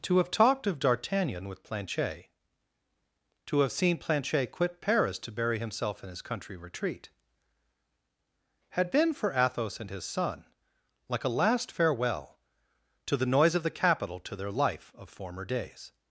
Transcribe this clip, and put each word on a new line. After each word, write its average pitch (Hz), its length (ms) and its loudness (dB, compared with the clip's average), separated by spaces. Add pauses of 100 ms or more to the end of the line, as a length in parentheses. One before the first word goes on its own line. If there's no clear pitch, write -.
To 180 140 2
have 180 140 2
talked 262 340 4
of 165 140 -2
D'Artagnan 123 680 0
with 95 160 -10
Planchet, 98 680 -4 (1160)
to 143 140 0
have 135 120 4
seen 175 260 2
Planchet 139 540 0
quit 175 300 -2
Paris 190 380 0
to - 120 -10
bury 117 280 0
himself 107 440 -4
in 95 60 -10
his 90 120 -10
country 101 360 -8
retreat, 90 520 -6 (1600)
had 180 200 0
been 311 240 4
for 185 200 -2
Athos 127 460 2
and 101 100 -8
his 98 160 -6
son 95 400 -4 (640)
like 123 160 -4
a 135 60 0
last 185 420 0
farewell 120 680 0 (680)
to 139 120 0
the 123 80 0
noise 143 280 6
of 165 100 -2
the 156 60 0
capital 101 500 0
to - 160 -10
their 98 160 -4
life 101 440 -2
of 104 140 -16
former 92 340 -10
days. 104 480 -6 (200)